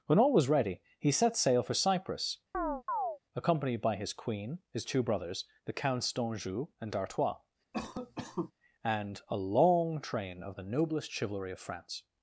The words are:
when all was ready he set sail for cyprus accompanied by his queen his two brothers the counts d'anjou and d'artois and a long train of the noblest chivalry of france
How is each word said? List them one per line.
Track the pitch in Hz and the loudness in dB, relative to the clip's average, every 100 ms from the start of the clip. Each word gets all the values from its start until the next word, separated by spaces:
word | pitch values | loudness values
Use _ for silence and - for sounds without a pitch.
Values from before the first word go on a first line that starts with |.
| - | 4
when | 160 | 6
all | 277 | 8
was | 233 127 | 6 6
ready | 151 104 90 _ _ | 4 2 -2 _ _
he | 147 | 2
set | - 233 - | 4 2 4
sail | 139 123 | 4 4
for | 117 | 4
cyprus | 120 190 180 - 82 - - _ 359 330 269 - 494 698 587 _ | 2 2 2 -2 -4 -4 -6 _ -4 -2 -4 -4 -2 -2 -6 _
accompanied | - - 160 135 113 | -2 0 2 0 0
by | 113 101 | 0 -2
his | 104 | -6
queen | - - 104 107 175 _ | -6 -6 -4 -6 -10 _
his | 120 | -8
two | - 135 | 0 0
brothers | 117 101 85 95 - _ | 2 -2 -2 -8 -10 _
the | - | -8
counts | - 139 123 - | -4 -2 -2 -2
d'anjou | - 117 110 95 98 156 _ | -2 -2 -4 -4 -4 -6 _
and | 113 | -6
d'artois | 101 95 - 127 - _ _ _ - - - 247 - - - 170 _ _ _ | -4 -4 -2 -2 -2 _ _ _ -8 -6 -10 -10 -10 -6 -6 -6 _ _ _
and | 117 107 101 98 - | -2 0 -2 -8 -6
a | 107 | -4
long | 95 107 175 175 165 156 | 0 4 6 6 2 -4
train | - 117 95 90 | -4 -4 -4 -8
of | 98 95 | -10 -8
the | |
noblest | 95 127 160 156 - | -4 0 0 -2 -4
chivalry | - 104 101 95 | -6 -4 -4 -6
of | 90 | -8
france | - 87 - - _ _ | -8 -10 -10 -14 _ _